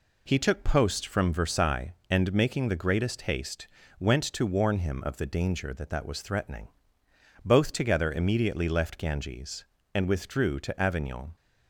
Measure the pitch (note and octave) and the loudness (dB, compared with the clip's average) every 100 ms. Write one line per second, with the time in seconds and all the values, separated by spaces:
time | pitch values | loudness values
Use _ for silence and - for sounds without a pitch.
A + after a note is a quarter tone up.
0 | _ _ - C3+ - - - D3+ G#2+ - | _ _ 0 2 4 2 4 4 4 0
1 | - G#2 F2+ E2 E2 - E2 B1+ D2+ - | -2 2 2 2 0 2 0 0 -6 -16
2 | _ F#2 F#2+ G2+ A#2+ C#3 B2 E2+ F2+ G2+ | _ 2 4 2 2 0 -2 0 2 0
3 | B2 - - C#2 - - - - - - | 0 -4 -4 -4 -6 -12 -16 -20 -20 -2
4 | F#2+ B2+ - - A#2 F#2 G#2+ G2+ E2+ C2+ | 2 2 0 -4 0 2 2 0 -2 -4
5 | D2 - D2 E2+ F2+ F2 C#2 C2 D2+ D#2 | -6 -6 -4 0 0 -2 -6 -8 -6 -6
6 | - C#2+ - G2+ - B1+ G1+ _ _ _ | -6 -10 -6 -6 -6 -12 -14 _ _ _
7 | _ _ _ - F#2+ B2+ D#3 - B2 E2+ | _ _ _ -14 4 4 4 -4 0 2
8 | E2 D2 F2+ A2+ A2 - E2+ E2 D#2+ - | 2 2 2 2 0 0 0 0 0 -4
9 | D#2+ D2 C#2+ B1 C#2 - - _ _ G2+ | -4 -4 -6 -12 -12 -14 -16 _ _ -4
10 | F#2 F#2+ - C3+ G#2+ C#2 - - F#2+ E2+ | 0 -2 -2 -2 -2 -2 -6 -2 0 0
11 | C#2 B1 C#2 - _ _ | -4 -8 -12 -16 _ _